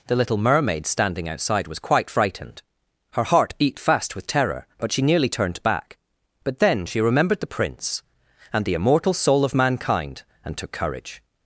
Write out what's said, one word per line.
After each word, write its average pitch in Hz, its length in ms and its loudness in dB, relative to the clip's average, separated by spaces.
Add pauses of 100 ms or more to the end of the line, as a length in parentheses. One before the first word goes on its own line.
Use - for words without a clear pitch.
The - 80 0
little 120 220 0
mermaid 110 480 2
standing 90 440 -2
outside 87 380 -2
was 80 120 -10
quite - 300 0
frightened, - 520 -2 (520)
her 120 100 0
heart 139 340 4
beat - 220 0
fast - 360 0
with 95 120 -10
terror 95 380 -2 (120)
but 113 140 -4
she - 100 0
nearly 143 280 2
turned 87 340 -2
back, - 340 -2 (480)
but 131 140 -4
then 139 260 2
she 87 180 -4
remembered 131 400 2
the - 60 -6
prince - 560 -6 (500)
and 107 120 0
the 92 100 0
immortal 135 400 2
soul 139 300 4
of 135 100 -2
mankind 120 680 0 (220)
and 78 120 -8
took - 160 -10
courage. - 500 -8 (220)